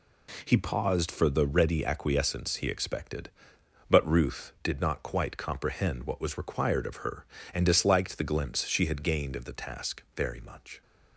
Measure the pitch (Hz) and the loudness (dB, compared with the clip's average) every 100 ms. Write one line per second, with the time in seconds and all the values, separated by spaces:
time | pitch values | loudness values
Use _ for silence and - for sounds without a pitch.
0 | _ _ - - - 113 - 101 104 92 | _ _ -16 -14 2 2 2 -2 2 2
1 | 82 - 78 71 71 76 82 80 - 71 | 0 2 2 4 2 4 4 2 0 -2
2 | 73 69 69 58 - - 57 50 - - | 0 2 0 -4 -6 -4 -4 -4 -4 -6
3 | - - - _ - _ _ _ - - | -6 -10 -10 _ -20 _ _ _ 4 4
4 | 80 82 69 - - _ - 73 82 69 | 6 4 4 -2 -14 _ -4 0 0 -2
5 | - 92 76 - - 67 71 - 95 62 | -4 -2 -2 -4 -6 -4 -4 -2 -2 -2
6 | 71 - 76 - - - 131 71 57 - | -6 -4 -4 -6 -6 -2 0 0 -2 -6
7 | - - - - - 87 90 85 98 92 | -8 -8 -16 -18 -6 2 6 6 6 4
8 | 95 - 71 78 69 - - - 85 71 | 2 -4 0 0 0 -4 -4 0 0 0
9 | 80 78 71 64 62 - - 57 - - | 0 0 -2 -6 -8 -10 -10 -8 -8 -10
10 | _ - 67 57 53 - - - _ _ | _ -4 -4 -4 -12 -16 -18 -20 _ _
11 | _ | _